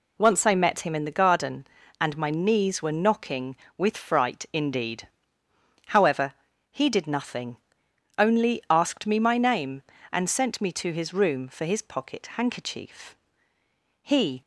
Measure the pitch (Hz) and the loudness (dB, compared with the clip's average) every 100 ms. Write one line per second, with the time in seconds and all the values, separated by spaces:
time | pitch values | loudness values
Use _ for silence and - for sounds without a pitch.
0 | _ _ 220 185 226 185 175 - 175 156 | _ _ 4 6 2 4 2 0 -4 -4
1 | 151 170 190 175 135 131 - _ - _ | -4 2 4 4 0 -8 -14 _ -20 _
2 | 156 147 151 160 190 220 196 185 156 156 | -4 -2 -2 0 2 2 0 -2 -4 0
3 | 160 208 - 131 131 135 - - 202 - | 0 0 -4 -6 -6 -12 -20 -2 -2 -2
4 | - 156 123 - - 160 147 131 113 113 | 0 2 2 -4 -6 -2 -2 -2 -4 -8
5 | - _ _ _ _ _ _ _ - 214 | -14 _ _ _ _ _ _ _ 2 4
6 | 175 143 139 _ _ _ _ - 285 214 | 6 4 -4 _ _ _ _ -2 2 2
7 | 156 143 - 123 123 120 _ _ _ _ | 0 -4 -4 -8 -8 -14 _ _ _ _
8 | _ - 214 233 233 233 _ 160 170 - | _ 2 4 4 2 -2 _ 2 2 -4
9 | 214 214 226 240 247 214 135 135 _ - | -2 2 2 2 2 0 -4 -10 _ -20
10 | - 175 180 - 262 - 196 - 180 165 | -6 -4 -2 -2 -2 -2 -4 -4 -4 -4
11 | 160 185 190 131 131 - 160 220 _ 131 | -4 0 0 0 -8 -8 -4 -4 _ -8
12 | - - - - 240 - - - 101 - | -8 -14 -10 -4 -4 -4 -10 -12 -14 -18
13 | - _ _ _ _ _ _ _ _ _ | -20 _ _ _ _ _ _ _ _ _
14 | - 277 175 131 | 0 0 0 -4